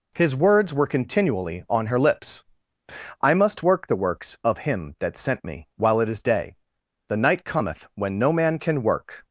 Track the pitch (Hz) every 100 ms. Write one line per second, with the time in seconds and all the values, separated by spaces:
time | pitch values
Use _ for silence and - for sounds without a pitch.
0 | _ - 170 131 185 208 196 143 139 139
1 | 123 208 190 98 87 87 - 113 110 123
2 | 143 - - - _ _ _ _ - -
3 | - - 135 175 208 - 170 185 - 104
4 | 92 85 - - 117 107 156 107 76 -
5 | 90 - - 127 - 76 - - 110 110
6 | 110 110 - 107 - - _ _ _ _
7 | _ 107 131 175 - 165 95 76 - -
8 | 98 98 131 165 160 160 - 151 110 90
9 | - - _